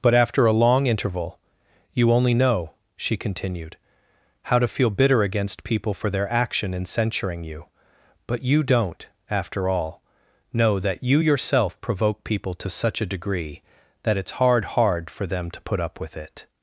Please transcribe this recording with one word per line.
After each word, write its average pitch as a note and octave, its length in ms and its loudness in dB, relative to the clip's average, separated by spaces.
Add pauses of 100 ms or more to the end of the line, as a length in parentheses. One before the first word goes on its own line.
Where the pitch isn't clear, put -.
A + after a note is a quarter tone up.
But A#2+ 140 4
after A#2+ 320 4
a A2 60 4
long B2 340 4
interval, F2+ 520 -2 (540)
"You A#2+ 180 4
only B2 220 4
know," A#2 400 0 (240)
she - 200 -4
continued, F2+ 600 -6 (640)
"how B2+ 140 2
to A#2+ 100 4
feel A#2+ 220 0
bitter B2 320 2
against G2+ 420 -2
people G#2+ 300 -2
for G#2 160 -4
their G2 200 -2
action A#2 440 -2
in F#2 120 -4
censuring F#2+ 580 -2
you: D#2+ 240 -10 (580)
but B2 160 -4
you C#3 220 2
don't, A#2 440 0 (220)
after F#2+ 400 -2
all, E2+ 320 -2 (500)
know A2+ 280 2
that F#2+ 240 -2
you B2+ 160 2
yourself C#3 640 0
provoke G#2+ 420 -2
people G2 320 -4
to - 140 -8
such - 320 0
a F#2+ 100 -4
degree, F2 500 -4 (420)
that G#2+ 140 0
it's - 220 -6
hard B2 240 4
hard F#2 460 0
for - 180 -6
them F2 240 -4
to - 100 -16
put F#2+ 200 -4
up E2+ 180 -6
with F2+ 160 -10
it! - 320 -14 (160)